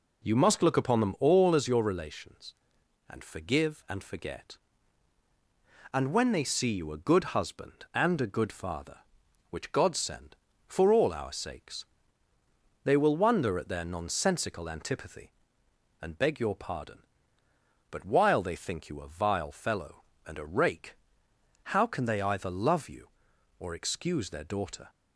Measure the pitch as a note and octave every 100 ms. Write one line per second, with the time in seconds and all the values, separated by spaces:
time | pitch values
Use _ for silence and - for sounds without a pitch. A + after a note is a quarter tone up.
0 | _ _ G#2 A2+ F#3 - E3+ C#3 - A#2
1 | G#2 - C#3 F#3+ F#3 D#3 A#2+ A#2+ G#2+ F2+
2 | D2+ - - - - _ _ _ _ _
3 | _ C2 - - D#2+ C#3 D#3+ D3+ - F#2+
4 | - E2+ D#2 B1 - - _ _ _ _
5 | _ _ _ _ _ _ _ - - C3+
6 | C3 G3 B3+ F#3+ B2+ - B2 G2 D#2 D#2
7 | - F3 - A2+ F2+ - - - - A#2
8 | D#3+ E3 A2+ A2+ G#2+ - F#2+ D2+ C2+ -
9 | _ _ _ _ _ E2+ - C3 F3 D3+
10 | - B1 C2+ - _ _ _ - F#3+ A3+
11 | C3 D#2 C#2 - - B1+ - - - _
12 | _ _ _ _ _ _ _ _ C3+ C#3+
13 | D3+ D3+ G#3+ A#3 A#2 F2+ - F2 E2+ F2
14 | E2+ - G3 - - - E2 D#2+ - C3+
15 | - - - _ _ _ _ _ _ _
16 | D#2+ D#2+ C#3+ C#3+ A2 F#2+ - E2 - G#1+
17 | _ _ _ _ _ _ _ _ _ D#2
18 | F2+ C#3 G#3 C#3+ F2+ E2 - E2 - D2
19 | C#2+ E2 G#2 F#2+ D2 - A#2 G#2 D2 -
20 | _ _ - D#2 D2+ G2 D#3+ E2 - -
21 | _ _ _ _ _ _ - F#3+ A#3 -
22 | A#2 G#2+ G2 G2+ F#2+ F2+ A#2+ E3+ - C#2
23 | - _ _ _ _ _ F2 E2+ - -
24 | E3+ E3+ F#2+ D2+ D2+ G2+ F#2+ - - _
25 | _